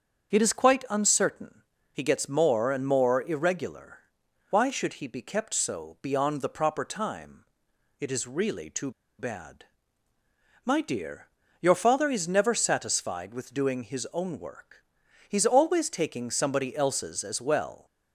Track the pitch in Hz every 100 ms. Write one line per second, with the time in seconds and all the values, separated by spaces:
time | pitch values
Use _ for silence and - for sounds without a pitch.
0 | _ _ _ 214 220 - 262 262 - 208
1 | 208 - 180 - - _ _ _ _ -
2 | 139 135 - 139 165 110 123 135 135 135
3 | 123 127 147 151 165 180 113 67 - -
4 | _ _ _ _ _ 196 262 247 160 -
5 | 139 131 - 208 220 - - 92 80 -
6 | 139 135 143 147 131 - 156 151 127 185
7 | 214 92 73 69 _ _ _ _ _ _
8 | 135 127 123 139 214 98 78 - 139 -
9 | _ _ 123 101 78 64 - _ _ _
10 | _ _ _ _ _ _ 233 294 311 117
11 | 73 73 - _ _ _ 170 175 226 269
12 | 294 240 165 190 208 208 - 139 110 -
13 | - 87 95 120 - 123 135 127 113 135
14 | 113 165 185 123 80 - _ - _ _
15 | _ _ _ 202 214 254 320 349 302 -
16 | 156 120 120 - 143 135 131 143 139 -
17 | 82 82 101 113 120 147 69 - _ _
18 | _